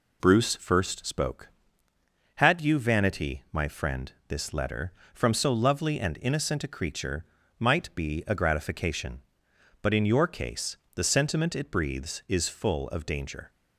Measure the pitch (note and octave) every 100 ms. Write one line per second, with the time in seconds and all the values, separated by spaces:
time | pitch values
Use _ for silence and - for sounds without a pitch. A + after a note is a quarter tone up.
0 | _ _ F#2 G#2 A#2+ - - F#2 F#2+ -
1 | - - C2 - - _ _ _ _ _
2 | _ _ _ - D3 F3 D3+ D3+ A#2 A2
3 | G2 - D2 B1+ _ D#2 D2 - D#2 C2
4 | C2 _ _ C#2+ - D2+ B1+ A#1 F2+ _
5 | - - A#2+ A2+ D3 A#2 B2 C#3+ D#3 D3+
6 | F#2 D2 B2 D3+ - D3 - - E2+ -
7 | C2+ D2 - _ _ _ A2+ D#3 - -
8 | D#2 D2+ - G2 E2+ D2+ - - F2 -
9 | - A#1+ _ _ _ _ _ _ G#2 G#2+
10 | G#2 B2 E3+ - B1 A1 - - _ -
11 | - C#3 D3 D#3+ E3+ C#3+ C#3+ F#2+ D2 C2+
12 | D#2 - - F2+ - - A2+ D2+ C2+ F2
13 | D2+ D2 C#2 - - _ _